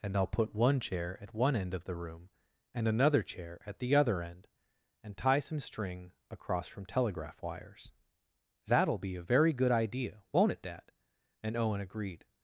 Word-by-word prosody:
And 100 -1 -4
I'll 95 -1 +3
put 110 +1 -1
one 125 +5 +4
chair 90 -5 -4
at 100 - -14
one 125 +5 +3
end 95 -4 -2
of 90 -3 -4
the 90 -1 -5
room 85 +1 -10 0.4
and 115 -2 -1
another 135 +6 +5
chair 85 -1 -10
at 105 -1 -10
the 125 +3 +2
other 120 -11 +4
end, 85 +2 -11 0.6
and 100 -2 -12
tie 130 +1 +4
some 150 +2 -5
string 90 -8 -7 0.2
across 90 -1 -4
from 100 - -12
telegraph 95 -7 -2
wires. - - -10 0.8
That'll - - +4
be 95 -2 -5
a 90 - -7
very 135 - +5
good 130 -2 +2
idea, 115 -1 -1
won't - - +5
it, - - -9
Dad?' - - -11 0.5
and 110 +1 -3
Owen 110 -3 0
agreed. 100 -2 -7
105 Hz, 185 wpm, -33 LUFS, 90-125 Hz, 0.8 s, another